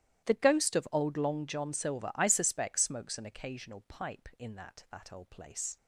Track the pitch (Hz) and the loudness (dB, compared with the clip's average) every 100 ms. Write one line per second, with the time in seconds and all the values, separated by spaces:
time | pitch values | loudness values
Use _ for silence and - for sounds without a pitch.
0 | _ _ - 220 269 302 - 170 - 156 | _ _ 0 6 6 6 4 2 2 2
1 | 147 147 147 151 147 147 147 147 156 131 | 2 2 0 0 -4 -4 -4 -4 -2 -2
2 | 107 - 196 - 170 - 117 - - 123 | -4 2 4 6 4 0 -2 0 0 0
3 | - - 107 - 135 127 - 101 _ - | -6 -8 -8 -8 -8 -8 -10 -14 _ -8
4 | 170 - - - 220 95 - - - 90 | -8 -8 -16 -12 -12 -10 -14 -18 -16 -16
5 | - 92 92 - 76 - - - | -14 -16 -16 -16 -12 -8 -8 -8